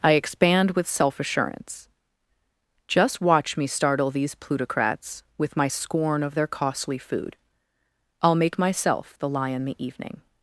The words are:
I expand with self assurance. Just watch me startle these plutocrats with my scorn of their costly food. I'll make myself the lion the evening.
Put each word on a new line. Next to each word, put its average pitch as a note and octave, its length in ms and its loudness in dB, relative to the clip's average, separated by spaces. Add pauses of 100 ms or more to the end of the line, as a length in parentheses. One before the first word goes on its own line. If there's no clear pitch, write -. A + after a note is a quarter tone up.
I D#3 100 8
expand F3+ 580 4
with F3 160 0
self - 320 0
assurance. - 680 -6 (1000)
Just - 340 2
watch E3+ 340 2
me C#3+ 120 0
startle C#3 440 0
these C#3+ 240 -2
plutocrats - 880 -4 (140)
with D3+ 180 -4
my C#3+ 120 2
scorn D3+ 580 -2
of D3 120 -6
their D3+ 120 0
costly C3+ 500 -4
food. - 380 -6 (840)
I'll E3 140 4
make E3 220 0
myself F3+ 600 -2
the C#3+ 100 -4
lion C3 360 -4
the C3+ 120 -6
evening. - 440 -10 (220)